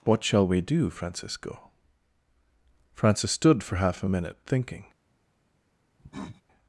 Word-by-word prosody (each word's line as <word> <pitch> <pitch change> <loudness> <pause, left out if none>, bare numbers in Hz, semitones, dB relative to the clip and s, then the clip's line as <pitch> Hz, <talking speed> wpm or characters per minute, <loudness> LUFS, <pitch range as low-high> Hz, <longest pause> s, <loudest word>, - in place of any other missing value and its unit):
"What 110 0 +2
shall 100 -3 +4
we 90 0 +1
do, 150 - 0
Francisco?" 85 0 -10 1.2
Francis 105 -1 +2
stood 160 -1 +5
for 110 - -7
half 90 -1 -1
a 95 - -3
minute 90 -3 -3
thinking. 130 -3 -4
100 Hz, 110 wpm, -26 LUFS, 90-120 Hz, 1.2 s, stood